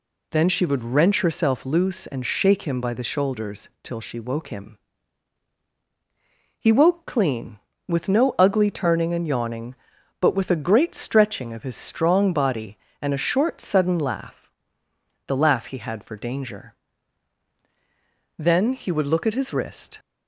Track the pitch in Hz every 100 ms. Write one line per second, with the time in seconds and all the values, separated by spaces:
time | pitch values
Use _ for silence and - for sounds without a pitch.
0 | _ _ _ 156 180 - 160 135 117 131
1 | 180 196 - - 151 131 131 160 190 180
2 | - 131 120 - 190 202 156 127 120 120
3 | 120 - 139 120 107 104 - _ - 113
4 | - 120 113 139 - 104 101 107 _ _
5 | _ _ _ _ _ _ _ _ _ _
6 | _ _ _ _ _ _ 220 220 320 349
7 | - 254 180 120 - - _ _ - 170
8 | - 196 269 - 190 208 208 202 175 170
9 | 165 170 165 127 117 113 117 127 _ _
10 | _ _ 175 196 185 170 143 220 330 -
11 | - 220 208 - 117 113 135 - - -
12 | 165 190 202 165 135 123 110 - _ _
13 | 143 139 - 254 320 - - 196 180 175
14 | 139 104 - _ _ _ _ _ _ _
15 | _ _ - 135 156 127 - 123 113 110
16 | - 107 120 139 120 104 107 _ _ _
17 | _ _ _ _ _ _ _ _ _ _
18 | _ _ _ - 156 170 220 262 - 156
19 | 143 160 226 214 262 139 - - - -
20 | _ _